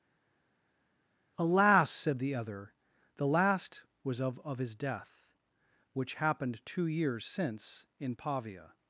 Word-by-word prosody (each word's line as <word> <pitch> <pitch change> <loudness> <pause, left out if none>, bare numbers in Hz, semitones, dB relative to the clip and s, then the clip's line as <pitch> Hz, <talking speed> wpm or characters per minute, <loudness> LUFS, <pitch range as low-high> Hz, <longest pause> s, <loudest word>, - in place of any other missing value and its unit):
"Alas," 190 +3 +7
said 150 -5 +1
the 135 +2 -2
other, 105 -4 -7 0.4
"the 145 - -1
last 180 +6 +3 0.2
was 130 -1 -3
of 130 -1 -3
of 140 -4 -5
his 125 -4 -4
death, 120 -2 -7 0.6
which 130 -1 -4
happened 135 -7 -1
two 175 -2 -3
years 155 -9 -1
since 125 - -5
in 125 -4 -4
Pavia. 110 - -6
135 Hz, 120 wpm, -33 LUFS, 120-160 Hz, 0.6 s, Alas